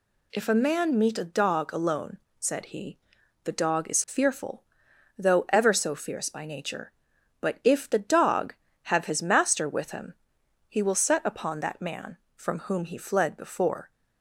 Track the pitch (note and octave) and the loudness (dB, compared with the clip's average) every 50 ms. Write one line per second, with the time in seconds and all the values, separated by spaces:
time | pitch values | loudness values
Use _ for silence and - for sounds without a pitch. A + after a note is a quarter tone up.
0 | _ _ _ _ _ _ - G3+ - - A3 A3 B3 D4 D#4+ E4+ F4 E4 C4+ G#3+ | _ _ _ _ _ _ -10 -6 -2 2 2 2 4 2 0 0 0 2 2 4
1 | A3 A3+ A3+ G#3+ F3+ E3+ _ G#3+ G3+ G3 E3+ D#3 D3+ - - E3 E3 E3+ D#3 C3+ | 2 2 2 -2 -8 -2 _ 2 2 4 2 0 -2 -2 -4 -2 0 0 -2 -2
2 | E2+ - - - _ _ _ _ - - D#3 - - - - - - - - _ | -4 -10 -14 -18 _ _ _ _ -6 -6 -6 -6 -8 -10 -12 -10 -10 -12 -14 _
3 | _ _ _ _ _ _ _ _ _ - D#3 - E3+ D#3+ D#3+ D#3+ D#3 - - - | _ _ _ _ _ _ _ _ _ -8 -4 -2 0 0 0 0 -2 -2 -2 -4
4 | - - - - C4+ C#4+ C#4 - - - - - _ _ _ _ _ _ _ _ | -4 -2 -2 0 0 0 0 -2 -10 -12 -12 -14 _ _ _ _ _ _ _ _
5 | _ _ _ - F#3+ F#3+ F3+ F3+ E3+ - - G#3 A#3 A#3 F#3+ - - D#3+ D3 - | _ _ _ 0 4 4 4 4 4 4 4 6 6 6 4 4 0 -2 -6 -6
6 | - - - - - - - C#3+ D#3 D#3 D3+ C#3 C#3+ - - - - - _ _ | -8 -10 -8 -6 -6 -8 -8 -10 -12 -12 -12 -10 -10 -8 -8 -8 -12 -14 _ _
7 | _ _ _ _ _ _ _ _ - - - _ _ A#3+ C#4+ C#4 - - - G#3+ | _ _ _ _ _ _ _ _ -4 -4 -4 _ _ 4 4 4 2 -2 -2 -2
8 | G3+ _ D#4 E4+ D#4 F#3 - F2+ - - - _ _ _ _ _ _ - F3 E3+ | 2 _ 4 4 4 4 2 0 -4 -6 -14 _ _ _ _ _ _ 0 0 0
9 | E3 - D#3 - E3+ E3+ G#3 C4+ F4 - - - D#3+ C#3+ - - D#3 - - - | 2 0 -4 -2 0 4 4 4 4 4 0 0 -2 -2 -2 -4 -4 -4 -10 -12
10 | - - - _ _ _ _ _ _ _ _ _ _ _ - G#3+ G3+ G3 F#3+ - | -12 -14 -18 _ _ _ _ _ _ _ _ _ _ _ -4 0 0 0 2 0
11 | - - D4+ - - G#3 - - - D#3+ D#3+ D#3 D3+ - - - F3+ F3 D#3 - | 2 2 2 2 2 -4 -4 -4 -6 -6 -4 -4 -6 -6 -6 -6 -8 -8 -8 -8
12 | - - D#3+ _ _ _ _ _ - - E3 D#3+ - - F#3+ F3 E3+ D#3+ E3+ A#2+ | -12 -14 -16 _ _ _ _ _ -6 -4 -4 -4 -4 -4 -2 -2 -2 -6 -10 -12
13 | - - G3 G3 E3+ D3 - - - - - - F#3 D#3 - - - _ _ _ | -6 0 2 2 2 2 0 -8 -16 -14 -2 0 0 0 0 -4 -10 _ _ _
14 | _ _ _ _ | _ _ _ _